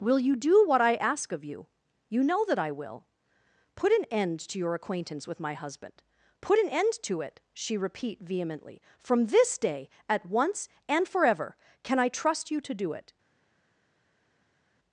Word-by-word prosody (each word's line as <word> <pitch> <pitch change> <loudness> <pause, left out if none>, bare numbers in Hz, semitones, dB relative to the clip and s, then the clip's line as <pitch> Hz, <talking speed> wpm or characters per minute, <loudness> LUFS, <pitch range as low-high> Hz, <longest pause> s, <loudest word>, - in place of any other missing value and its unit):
Will 250 +6 +4
you 270 +1 +3
do 350 - +7
what 260 -8 +5
I 235 0 +5
ask 270 -1 -1
of 155 -4 -7
you?" 145 +1 -12 0.4
"You 240 +4 +1
know 360 +9 +3
that 300 -9 +1
I 155 - -1
will." 145 0 -11 0.7
"Put 390 +4 +1
an 445 -5 +4
end 195 -9 -2
to - - -7
your 170 -2 -2
acquaintance 170 -4 -7
with 170 -1 -9
my 150 -2 -5
husband. 145 -2 -13 0.4
Put 400 +3 +3
an 425 -6 +3
end 390 +10 +2
to - - -3
it," - - -10
she 225 - -4
repeat 200 +2 -6
vehemently, 170 -5 -7 0.2
"from 240 -2 +2
this - - +5
day, 140 -1 -4 0.2
at 210 -3 0
once 250 - 0 0.2
and 330 +5 +2
forever! 365 -5 +2 0.3
Can 265 - 0
I 250 0 +3
trust 315 +4 -1
you 300 - -1
to 270 - -8
do 190 -6 -3
it?" - - -14
235 Hz, 175 wpm, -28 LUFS, -, 0.7 s, do